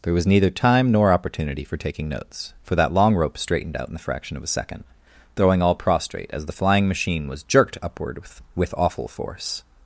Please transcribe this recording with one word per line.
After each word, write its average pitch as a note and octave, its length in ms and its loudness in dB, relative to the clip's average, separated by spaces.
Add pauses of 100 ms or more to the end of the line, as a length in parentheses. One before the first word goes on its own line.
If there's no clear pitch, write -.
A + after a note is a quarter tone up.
There E2+ 100 0
was F2 120 2
neither F#2+ 240 6
time B2 420 2
nor G#2+ 200 4
opportunity D2+ 520 -2
for - 140 -8
taking D2+ 320 -6
notes, - 440 -10 (120)
for F#2 100 -2
that D#2 160 2
long G2+ 240 4
rope D#2 220 0
straightened D#2+ 400 -4
out B1+ 100 -6
in - 60 -12
the D#2+ 60 -10
fraction - 360 -8
of C2+ 80 -12
a - 120 -6
second, - 280 -8 (520)
throwing F#2 260 4
all F2 140 4
prostrate - 560 -2
as D#2 160 -4
the D#2+ 60 2
flying G2 340 2
machine E2+ 400 -2
was C#2 160 -10
jerked - 400 2
upward - 340 -8
with - 240 -18 (140)
with F2 200 -2
awful E2+ 320 -2
force. - 560 -10 (220)